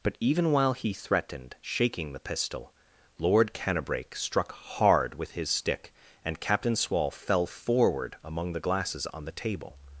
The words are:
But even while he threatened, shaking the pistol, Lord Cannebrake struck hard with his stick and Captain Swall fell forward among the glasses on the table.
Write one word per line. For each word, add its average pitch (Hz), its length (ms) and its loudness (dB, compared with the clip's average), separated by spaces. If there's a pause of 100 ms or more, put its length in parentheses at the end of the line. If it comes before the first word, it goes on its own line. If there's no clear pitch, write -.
But - 160 -2
even 156 320 2
while 135 220 4
he 107 200 -2
threatened, 71 680 -2
shaking 80 520 -2
the 67 60 -10
pistol, - 540 -6 (460)
Lord 104 340 4
Cannebrake 71 640 -2
struck - 380 -2
hard 73 640 2
with 78 160 -6
his 80 180 -6
stick - 440 -2 (320)
and 80 140 -2
Captain 113 360 0
Swall 80 360 0
fell 90 340 0
forward 85 800 0
among 82 300 -4
the 82 60 -4
glasses 90 480 -2
on 76 180 -10
the 78 60 -8
table. - 460 -6 (240)